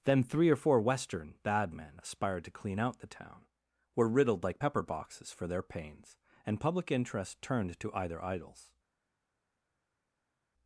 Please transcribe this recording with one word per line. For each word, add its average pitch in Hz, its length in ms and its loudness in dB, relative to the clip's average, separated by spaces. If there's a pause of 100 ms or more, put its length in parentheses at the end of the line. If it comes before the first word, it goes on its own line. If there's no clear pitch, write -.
Then 135 200 6
three 156 260 4
or 147 60 8
four 135 260 4
western 104 600 -2
bad 104 300 0
men 76 280 -14
aspired 95 440 -2
to 90 60 -12
clean 98 280 -4
out 120 200 -2
the - 80 -16
town, - 380 -18 (500)
were 117 120 6
riddled 113 380 4
like 92 200 -2
pepper 139 240 0
boxes - 500 -8
for - 140 -8
their 87 160 -2
pains, - 560 -14 (280)
and 107 140 -2
public 170 300 -2
interest 123 520 -2
turned 104 380 -2
to - 140 -8
either 85 300 -4
idols. 92 500 -8 (1900)